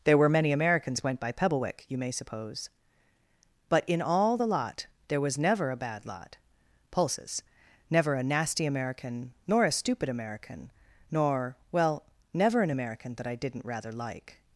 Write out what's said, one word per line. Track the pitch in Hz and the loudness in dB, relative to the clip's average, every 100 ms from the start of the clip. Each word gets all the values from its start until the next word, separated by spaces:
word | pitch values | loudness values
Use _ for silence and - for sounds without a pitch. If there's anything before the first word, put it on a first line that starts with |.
There | - 147 | 6 6
were | 147 | 6
many | 160 156 | 6 2
Americans | 143 165 170 - 120 | 2 2 0 0 -4
went | 139 127 | -4 -4
by | 117 | -6
Pebblewick, | - 185 143 117 - - | -2 0 2 -2 -8 -10
you | 127 | -6
may | 127 | -6
suppose. | 123 117 110 110 123 - _ _ _ _ _ _ _ _ _ _ | -8 -10 -10 -10 -10 -12 _ _ _ _ _ _ _ _ _ _
But | 160 - | 2 4
in | 170 | -2
all | 151 175 208 | 2 2 4
the | 240 226 | 2 2
lot | 180 117 - - _ - | 0 -2 -8 -16 _ -4
there | 143 | 0
was | 143 131 | 0 0
never | 165 214 139 | 2 2 0
a | 123 | -2
bad | 123 107 | -6 -8
lot; | 117 92 - - _ _ _ _ _ | -10 -12 -14 -20 _ _ _ _ _
pulses | - 156 - - - - _ _ _ _ | 0 0 0 -8 -12 -12 _ _ _ _
never | 165 151 | 2 4
a | 135 | 0
nasty | 127 147 160 - | 2 0 0 -2
American, | 151 139 131 131 127 120 123 - - | -2 -2 -4 -6 -8 -8 -10 -12 0
nor | 220 | 2
a | 196 | 4
stupid | - - 247 131 | 2 -2 0 -2
American, | 120 110 107 - 80 131 _ _ _ _ | -2 -6 -10 -12 -14 -16 _ _ _ _
nor, | 156 147 135 123 - _ | 0 2 2 -2 -8 _
well, | 175 160 147 _ _ _ | 2 2 0 _ _ _
never | 165 214 240 | 2 2 4
an | 180 | 2
American | 131 120 113 127 | 0 -2 -8 -10
that | 120 123 | -8 -6
I | |
didn't | 120 139 123 | -4 -6 -6
rather | 117 113 110 | -6 -8 -8
like." | 113 117 - - - _ | -8 -8 -10 -16 -20 _